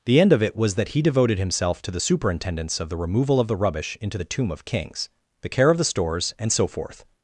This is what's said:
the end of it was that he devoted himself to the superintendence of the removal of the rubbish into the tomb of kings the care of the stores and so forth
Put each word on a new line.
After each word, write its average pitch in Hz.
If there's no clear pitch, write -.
the 123
end 185
of 113
it 107
was 104
that 104
he 147
devoted 127
himself 90
to -
the 87
superintendence 82
of 82
the 82
removal 123
of 110
the 110
rubbish 90
into 101
the 90
tomb 107
of -
kings -
the -
care 135
of 165
the 170
stores 87
and 110
so 98
forth -